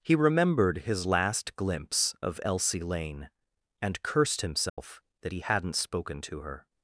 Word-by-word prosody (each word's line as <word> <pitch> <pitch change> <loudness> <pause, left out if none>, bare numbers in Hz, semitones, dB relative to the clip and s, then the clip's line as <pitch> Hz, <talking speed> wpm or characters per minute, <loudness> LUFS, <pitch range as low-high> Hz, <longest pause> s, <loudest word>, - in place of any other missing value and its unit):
He 165 - +5
remembered 155 - +4
his 105 -5 -3
last 95 +4 +1
glimpse 95 -6 +1
of - - -4
Elsie 90 -1 +1
Lane, 80 -5 -6 0.5
and 100 -2 -3
cursed 150 -2 +2
himself 80 -4 -3 0.2
that - - -7
he 90 - -6
hadn't 90 -3 -1
spoken 70 - -3
to 75 - -9
her. 70 -2 -12
95 Hz, 150 wpm, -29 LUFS, 85-110 Hz, 0.5 s, He